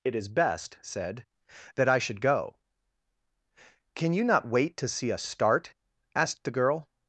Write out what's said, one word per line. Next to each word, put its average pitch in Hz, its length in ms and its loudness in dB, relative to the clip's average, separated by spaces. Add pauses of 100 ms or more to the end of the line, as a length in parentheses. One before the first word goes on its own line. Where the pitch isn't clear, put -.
"It 120 120 -2
is 101 140 -4
best," 110 520 -2
said, 101 440 -8 (500)
"that 127 140 2
I 131 100 4
should 104 220 -6
go." 131 360 0 (1400)
"Can 165 180 0
you 202 100 0
not 208 240 2
wait 123 300 0
to 131 100 -4
see 117 240 -4
us 90 120 -4
start?" 120 500 0 (420)
asked - 280 -2
the 131 80 -4
girl. 131 360 0 (200)